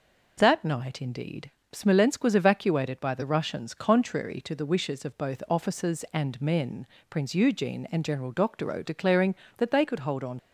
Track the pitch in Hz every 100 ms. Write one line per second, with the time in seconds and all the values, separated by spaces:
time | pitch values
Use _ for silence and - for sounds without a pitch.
0 | _ _ _ - 208 311 160 127 131 -
1 | 127 117 117 - - _ _ - 208 190
2 | 226 - 247 202 185 202 208 151 131 131
3 | 139 131 131 151 156 139 113 - - 233
4 | 240 151 95 - - 147 147 180 - 135
5 | 143 - 139 131 - 170 - - 175 165
6 | - 160 139 113 143 170 127 - - -
7 | _ 160 139 170 262 202 127 127 127 165
8 | 156 143 127 123 214 - 98 87 - 156
9 | 190 180 190 190 - - 233 277 294 180
10 | 139 135 127 127 _